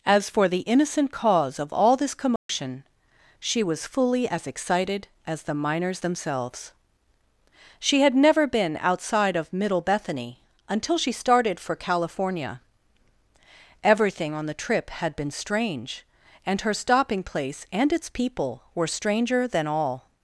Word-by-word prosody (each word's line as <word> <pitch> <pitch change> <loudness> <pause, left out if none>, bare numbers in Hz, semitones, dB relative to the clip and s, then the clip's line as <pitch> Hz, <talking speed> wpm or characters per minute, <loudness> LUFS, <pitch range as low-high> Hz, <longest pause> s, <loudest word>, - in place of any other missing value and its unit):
As 200 +1 +5
for 205 -3 +4
the 180 0 -1
innocent 285 +4 +3
cause 165 - +2
of 145 0 -5
all 225 +7 +6
this 280 0 -2
commotion, 140 - -3 0.6
she 235 - 0
was 160 -6 -2
fully 250 -2 +1
as 170 -6 -5
excited 185 +8 -2 0.2
as 160 -1 -6
the 155 - -4
miners 160 +5 -2
themselves. 165 - -5 1.1
She 280 -1 +4
had 285 -2 +6
never 305 +3 +7
been 205 - 0
outside 185 +2 +1
of 160 +1 -3
Middle 185 -2 0
Bethany, 170 - -2 0.3
until 220 - 0
she 295 -6 +1
started 225 -4 +3
for 170 - -5
California. 175 -6 -3 1.2
Everything 195 -8 +3
on 155 0 -6
the 150 - -5
trip 205 0 -2
had 165 -4 -5
been 145 -1 -5
strange, 180 - -4 0.4
and 190 +1 -1
her 215 -1 0
stopping 245 -4 +2
place 145 -4 -6
and 270 - +2
its 330 -2 -1
people 250 0 -4
were 170 -2 -1
stranger 240 +7 0
than 165 -8 -1
all. 150 -4 -3
190 Hz, 145 wpm, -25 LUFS, 160-235 Hz, 1.2 s, never